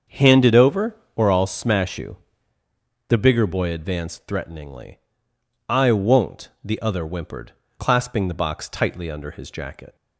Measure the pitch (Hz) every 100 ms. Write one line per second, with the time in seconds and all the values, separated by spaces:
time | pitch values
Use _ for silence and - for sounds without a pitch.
0 | _ - 139 131 123 117 131 185 226 -
1 | _ - 104 92 95 - 120 101 90 -
2 | 53 - _ _ _ _ _ _ _ _
3 | _ 113 127 117 101 92 87 82 82 87
4 | 85 - - 98 - 80 71 65 50 -
5 | _ _ _ _ _ _ - 123 131 107
6 | 101 127 87 - - _ 104 107 110 92
7 | 80 87 80 64 58 _ _ _ - 123
8 | - 110 95 80 80 78 - - 107 87
9 | 82 76 73 - 71 - 69 - - _
10 | _